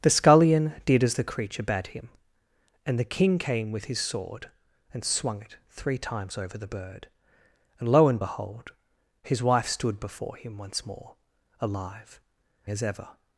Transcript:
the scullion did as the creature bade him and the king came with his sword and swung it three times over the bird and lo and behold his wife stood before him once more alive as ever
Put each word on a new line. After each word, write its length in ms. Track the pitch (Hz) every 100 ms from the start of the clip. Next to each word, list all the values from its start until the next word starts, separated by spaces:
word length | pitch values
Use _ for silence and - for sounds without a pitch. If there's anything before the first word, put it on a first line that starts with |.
the 80 | 151
scullion 640 | - 156 156 165 160 156 -
did 180 | - 127
as 100 | 120
the 100 | -
creature 380 | 120 - 101 -
bade 260 | 110 98 92
him 220 | - 110 _ _ _ _ _ _ _
and 120 | - 120
the 80 |
king 320 | 120 - 190 180
came 340 | - 117 110
with 140 | 107
his 140 | - 120
sword 500 | - 104 90 110 - _ _ _ _
and 120 | 123
swung 360 | - - 131 104
it 160 | 107 - _
three 300 | - 147 131
times 380 | - 113 95 -
over 200 | 92 110
the 100 | 104
bird 400 | 101 92 95 - _ _ _ _ _ _ _
and 80 | 117
lo 200 | 139 151
and 120 | 113
behold 540 | 95 - 101 110 - _ _ _ _ _
his 200 | - 127
wife 240 | 123 123 -
stood 320 | - 120 104
before 380 | 104 - 110 -
him 200 | 117 104
once 300 | 98 - 104
more 280 | - - - _ _ _ _
alive 640 | 110 98 92 95 - - _ _ _ _ -
as 160 | 104
ever 260 | 110 101 - - _